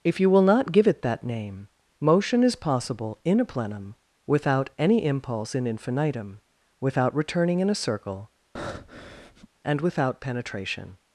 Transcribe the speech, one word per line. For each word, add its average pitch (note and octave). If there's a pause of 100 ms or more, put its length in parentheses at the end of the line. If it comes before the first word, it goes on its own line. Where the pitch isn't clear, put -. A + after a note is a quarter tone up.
If E3
you F#3+
will F#3+
not G3
give G#3
it F#3
that A#2
name, G#2 (320)
motion G3
is B3
possible A#2+
in F#3+
a B3
plenum, G#2 (300)
without C#3
any F#3
impulse B2+
in B2
infinitum, A#2 (400)
without C3
returning F3
in F#3+
a G#3
circle, G2+ (1300)
and D3
without D3
penetration. G2 (160)